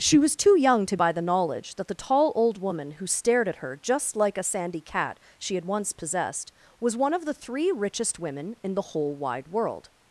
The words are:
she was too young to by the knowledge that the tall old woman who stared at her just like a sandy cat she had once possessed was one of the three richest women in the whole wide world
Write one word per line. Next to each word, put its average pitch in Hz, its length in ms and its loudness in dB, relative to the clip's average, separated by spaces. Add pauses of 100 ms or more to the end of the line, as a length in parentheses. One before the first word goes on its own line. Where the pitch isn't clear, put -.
she - 160 6
was 285 180 6
too 403 220 8
young 254 300 4
to 196 100 0
by 170 160 4
the 170 100 -2
knowledge 175 540 -2
that 185 100 -6
the 190 80 -6
tall 285 400 2
old 226 240 2
woman 170 320 -4
who 165 160 -10
stared 233 400 2
at - 160 -6
her 135 140 -8
just 254 400 -2
like 208 200 2
a 185 60 -4
sandy 175 380 -4
cat 151 400 -4 (180)
she - 160 -6
had 170 100 -2
once 196 280 -4
possessed 165 580 -6 (300)
was 233 160 0
one 277 160 0
of 349 120 -2
the 294 80 -4
three 294 380 -2
richest 214 480 -4
women 160 460 -8
in 190 100 -2
the 196 160 0
whole 147 240 -2
wide 135 320 -6
world 160 420 -4 (220)